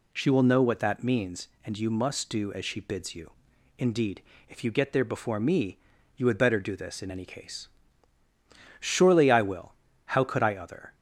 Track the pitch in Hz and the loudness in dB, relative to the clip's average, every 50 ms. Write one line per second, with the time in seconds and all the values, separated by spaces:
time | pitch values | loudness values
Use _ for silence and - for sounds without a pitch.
0 | _ _ _ - - 147 135 131 127 123 127 131 131 120 110 - - 104 101 - | _ _ _ -2 0 2 4 6 6 6 6 4 4 2 0 0 -2 -2 -2 -2
1 | - 120 127 120 98 90 90 - - _ _ _ _ 120 107 104 110 110 113 110 | -2 -2 -2 -2 -2 -6 -10 -14 -16 _ _ _ _ -10 -6 -4 -4 -2 -2 -2
2 | 117 143 139 - - _ - 107 104 101 95 95 90 - - 101 95 - 101 92 | -2 -4 -4 -6 -8 _ -6 -6 -4 -6 -8 -8 -10 -8 -10 -10 -8 -8 -10 -8
3 | 87 - - 87 80 - _ _ _ _ _ _ _ _ _ _ 131 120 107 113 | -8 -12 -14 -14 -16 -18 _ _ _ _ _ _ _ _ _ _ -4 -2 -2 -2
4 | 113 101 90 - _ _ - - _ _ - - - 117 107 143 139 - - 135 | -4 -4 -6 -10 _ _ -20 -20 _ _ -16 -6 -6 -4 -2 -2 -2 0 0 0
5 | 123 110 120 - - 120 110 104 110 139 185 175 110 90 - _ _ _ _ _ | 0 0 -4 -8 -6 -6 -4 -2 0 0 0 0 -2 -4 -8 _ _ _ _ _
6 | _ _ _ - 127 123 110 101 127 123 113 104 95 110 98 - 90 90 - - | _ _ _ -2 0 0 2 2 2 2 2 0 -2 -4 -8 -8 -10 -12 -10 -12
7 | 101 95 92 92 92 - - 95 - - - - - _ _ _ _ _ _ _ | -12 -10 -10 -10 -12 -14 -16 -18 -16 -16 -16 -16 -16 _ _ _ _ _ _ _
8 | _ _ _ _ _ _ _ _ _ _ - - - - - - - - - - | _ _ _ _ _ _ _ _ _ _ -20 -20 -20 -20 -20 -12 -8 -6 2 4
9 | 180 185 180 165 147 131 120 117 107 98 95 85 - - _ _ _ _ _ _ | 6 8 8 8 8 8 6 6 4 0 -4 -8 -10 -18 _ _ _ _ _ _
10 | _ - - 135 131 - - 135 117 107 101 95 85 - - - - - _ _ | _ -2 0 0 0 0 0 0 0 0 -2 -4 -12 -16 -16 -20 -20 -20 _ _